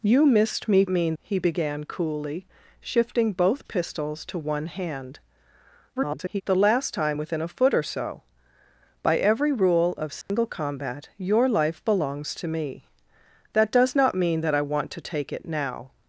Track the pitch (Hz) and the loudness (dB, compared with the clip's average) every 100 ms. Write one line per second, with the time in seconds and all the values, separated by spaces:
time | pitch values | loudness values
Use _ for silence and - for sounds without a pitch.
0 | 208 254 302 220 220 - - 190 190 185 | 4 4 6 4 2 -2 2 4 4 2
1 | 165 160 _ 190 170 160 151 147 147 - | 0 -2 _ 0 0 0 -2 -4 -8 -4
2 | 160 151 147 160 _ _ - _ - 240 | -2 -2 -4 -6 _ _ -20 _ -2 0
3 | 233 - 226 185 180 277 - 196 170 - | 0 0 0 2 2 2 -4 -4 -4 -6
4 | 151 151 - 175 147 147 160 190 175 139 | -6 -6 -8 -6 -2 -4 -4 -6 -6 -6
5 | 131 139 _ _ _ _ _ _ _ - | -10 -14 _ _ _ _ _ _ _ -4
6 | 147 147 185 202 - 185 202 247 - - | -4 -4 -6 -6 0 2 4 2 -2 -2
7 | 151 147 151 156 170 - 262 196 147 131 | -2 -2 -4 -4 -6 0 2 2 -2 -6
8 | 117 - _ _ _ _ _ _ _ _ | -6 -8 _ _ _ _ _ _ _ _
9 | - 160 202 226 302 254 185 170 175 - | 0 2 2 2 0 2 2 4 2 -2
10 | 151 - - 202 233 - 147 139 135 135 | -8 -8 -6 -2 -2 -4 -6 -4 -6 -8
11 | - - 185 214 262 196 151 160 - 202 | -12 -8 0 2 4 2 2 0 0 0
12 | 139 143 151 - 165 160 147 - _ _ | 0 -4 -8 -6 -4 -4 -4 -8 _ _
13 | _ _ _ _ _ 214 214 247 254 285 | _ _ _ _ _ 2 4 4 4 4
14 | 269 185 175 160 160 147 147 147 147 170 | 2 2 2 2 2 0 0 -2 -2 -8
15 | - 151 143 151 - 156 139 127 131 _ | -6 -6 -4 -8 -4 -4 -4 -6 -14 _